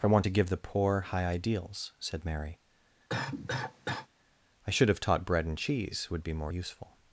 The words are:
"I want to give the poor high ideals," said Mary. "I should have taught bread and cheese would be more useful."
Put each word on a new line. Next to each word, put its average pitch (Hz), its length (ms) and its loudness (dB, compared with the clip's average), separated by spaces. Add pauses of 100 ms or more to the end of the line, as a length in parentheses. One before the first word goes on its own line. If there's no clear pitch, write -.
"I 104 40 4
want 104 180 8
to 98 80 2
give 95 180 4
the 90 80 0
poor 98 440 2
high 92 240 -2
ideals," 90 720 -2
said 82 260 -6
Mary. 78 360 -4 (2000)
"I 101 60 -2
should 120 160 6
have 98 140 2
taught 87 240 2
bread 82 200 2
and 78 120 -2
cheese - 520 -4
would 82 140 -4
be 80 80 -4
more 78 220 -4
useful." - 480 -8 (140)